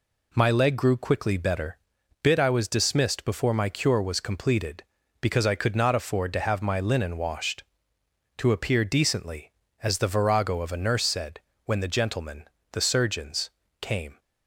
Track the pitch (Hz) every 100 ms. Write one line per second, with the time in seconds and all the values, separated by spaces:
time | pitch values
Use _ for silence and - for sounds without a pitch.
0 | _ _ _ - 117 117 135 131 131 123
1 | - 143 110 95 92 85 78 - _ _
2 | _ _ 139 160 135 123 107 117 - 143
3 | 123 - - - 123 113 101 - 143 120
4 | 92 92 - 95 - 117 78 76 _ _
5 | _ _ 113 127 107 101 123 104 120 123
6 | - 101 92 90 110 104 104 95 98 135
7 | 90 82 82 78 - - _ _ _ _
8 | _ _ _ - 123 107 - 123 104 139
9 | 151 95 82 78 - _ _ _ 110 98
10 | 101 104 104 107 104 87 85 87 101 120
11 | - 92 76 - _ _ - 104 92 120
12 | 113 90 78 73 - _ _ - - 131
13 | 120 87 71 76 - _ _ _ - 101
14 | 76 - _ _